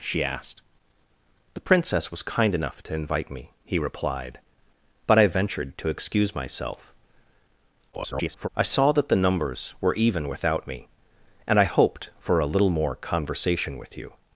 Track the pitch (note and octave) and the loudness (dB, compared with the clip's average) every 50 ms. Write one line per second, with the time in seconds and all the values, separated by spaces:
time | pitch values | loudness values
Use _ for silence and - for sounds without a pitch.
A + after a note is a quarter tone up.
0 | - - - D#2+ C#2+ C#2 C2+ C2 - - - - _ _ _ _ _ _ _ _ | -6 -4 -2 -2 -2 -2 -4 -8 -10 -12 -16 -16 _ _ _ _ _ _ _ _
1 | _ _ _ _ _ _ _ _ _ _ _ - _ - F#3+ F3+ E3 - G#2 F2 | _ _ _ _ _ _ _ _ _ _ _ -14 _ 4 4 4 4 2 0 0
2 | - - F2 - - - - - A2+ G#2+ F2+ E2 D2+ C2 - - - - D#2+ D#2+ | -2 -2 -8 -8 -8 -4 0 2 2 2 2 0 -2 -4 -6 -12 -10 -6 -6 -6
3 | D2+ D2 D#2 D2+ D2+ - C#2+ C2 B1 - _ _ _ - G2 E2+ D2 C#2 - - | -4 -2 -2 -4 -4 -6 -10 -12 -12 -16 _ _ _ -4 -2 -2 -2 -2 -4 -4
4 | - D2 C2+ C2+ B1+ B1+ B1+ - _ _ _ _ _ _ _ _ _ _ _ _ | -4 -4 -4 -4 -8 -10 -14 -18 _ _ _ _ _ _ _ _ _ _ _ _
5 | _ - G#2+ A2 G#2+ F#2+ E2+ F#2+ G2 G2+ - - C#2 C#2 - - - D#2+ D#2 - | _ 4 6 6 6 6 4 0 -2 -2 -4 -6 -8 -8 -8 -4 -4 -4 -2 -2
6 | - - - G#2 G#2 G2+ - C#2+ C2+ B1 - - - A1+ G1+ - - - - _ | -4 -2 0 0 0 0 -2 -8 -6 -4 -4 -4 -4 -6 -8 -10 -14 -20 -20 _
7 | _ _ _ - _ _ _ _ _ _ _ _ _ _ _ _ _ _ _ G1+ | _ _ _ -20 _ _ _ _ _ _ _ _ _ _ _ _ _ _ _ -10
8 | - - - C#2 D#2 - - - - - - - - - - - C3+ D3 D3+ D3+ | -8 -6 -4 -4 -4 -4 -4 -6 -6 -6 -2 0 0 2 4 4 4 4 4 2
9 | - - A#2 F#2+ F#2 F#2 F#2 F2 D2+ C2+ B1+ - - - - - - F2+ - G2 | 2 2 2 4 4 2 2 2 -2 -4 -4 -8 -10 -12 -10 -2 0 0 2 2
10 | A2+ A#2 F#2+ E2+ D2+ C#2+ C2+ - - E2 D#2+ - - - C2 B1+ - _ _ _ | 2 2 2 0 -4 -4 -6 -2 -2 0 0 -2 -4 -6 -10 -10 -12 _ _ _
11 | _ _ _ _ - _ _ - - - G#2+ G#2 G2 F#2+ - - B2+ - - - | _ _ _ _ -20 _ _ -16 -2 2 4 4 4 4 6 4 4 4 2 -6
12 | - - _ _ - - F2+ E2 D2+ D2 D#2 F#2+ G2+ F#2+ F2 D#2 D#2 C#2+ C#2 - | -18 -18 _ _ -2 0 2 2 2 2 2 2 2 4 2 0 0 -2 -4 -8
13 | - - - E2 D2+ D2 C#2 - - F#2 F2 - - - C#2 A#1+ G#1+ - - - | -6 -2 -2 -2 -2 -2 -4 -2 0 0 0 0 -2 -6 -8 -10 -12 -12 -12 -12
14 | A1+ - - _ _ _ _ | -14 -14 -16 _ _ _ _